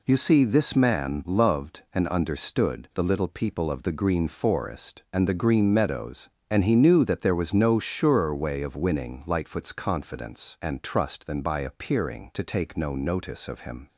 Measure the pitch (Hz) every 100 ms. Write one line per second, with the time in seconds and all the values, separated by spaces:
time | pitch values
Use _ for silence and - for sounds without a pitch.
0 | - 131 - 156 123 131 - 135 127 90
1 | 69 71 78 98 113 73 73 - _ 95
2 | 87 90 78 73 - - 90 60 - -
3 | 87 95 90 - 107 - 80 67 90 80
4 | 98 87 82 - 117 80 53 60 - -
5 | _ 92 95 90 117 113 101 104 101 65
6 | 57 64 - _ _ 104 95 113 151 175
7 | 98 85 98 87 82 98 117 113 - -
8 | 156 127 80 73 76 69 71 73 90 76
9 | 62 64 80 85 - - - - - 85
10 | - 64 57 - - - 82 67 - 113
11 | 71 - - 73 76 76 67 _ - 139
12 | 73 57 - - - 101 82 - 78 67
13 | 73 90 - 64 - 60 - 62 71